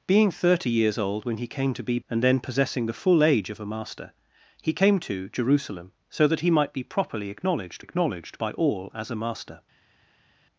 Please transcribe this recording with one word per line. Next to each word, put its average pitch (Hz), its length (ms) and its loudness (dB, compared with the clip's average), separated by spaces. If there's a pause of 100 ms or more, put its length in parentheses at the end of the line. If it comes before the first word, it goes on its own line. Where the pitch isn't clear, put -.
Being 202 240 6
thirty 175 380 2
years 110 280 2
old 104 280 -2
when 117 120 -4
He 117 100 -6
came 135 280 -2
to 117 80 -10
be 120 260 -2
and 117 140 0
then 127 160 4
possessing 123 480 -2
the 113 60 -4
full 175 300 4
age 127 280 2
of 104 100 -10
a 104 60 -8
Master, - 460 -10 (500)
He 156 100 0
came 202 280 4
to, 95 280 -6
Jerusalem, 113 600 0 (180)
so - 180 2
that 147 140 0
He 170 100 2
might 151 220 2
be 127 120 -6
properly - 440 -4
acknowledged 101 560 -6
acknowledged 123 580 -4
by 110 160 -4
all 104 400 -2
as 110 160 -8
a 120 60 -4
Master. 110 460 -8 (960)